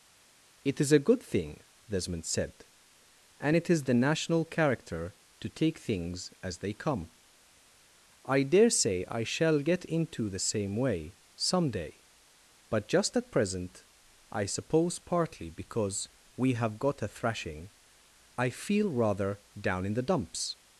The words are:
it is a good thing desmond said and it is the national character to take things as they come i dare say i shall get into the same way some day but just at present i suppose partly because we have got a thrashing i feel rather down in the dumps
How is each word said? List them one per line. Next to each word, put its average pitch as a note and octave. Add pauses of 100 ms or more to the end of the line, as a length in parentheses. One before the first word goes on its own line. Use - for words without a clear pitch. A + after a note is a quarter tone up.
(640)
it C#3
is D3
a C#3+
good A#3+
thing D2+ (260)
desmond F2+
said - (760)
and D3
it E3+
is D#3+
the B2+
national D#3
character A2 (260)
to A2+
take D#3+
things F2+ (100)
as F#2
they G2+
come A#2 (1120)
i C3+
dare F#3
say F#2
i A#2
shall D#3+
get E3+
into D#3
the F#2+
same G2+
way G#2 (200)
some F3
day E2 (680)
but G#2+
just F#3+
at A#3+
present F#2 (480)
i G#2
suppose E3
partly D#3+
because G2 (300)
we B2+
have A2+
got C#3
a G#2
thrashing F2+ (680)
i B2
feel G#3
rather G#2 (200)
down F#2+
in G2
the A#2+
dumps B2+ (240)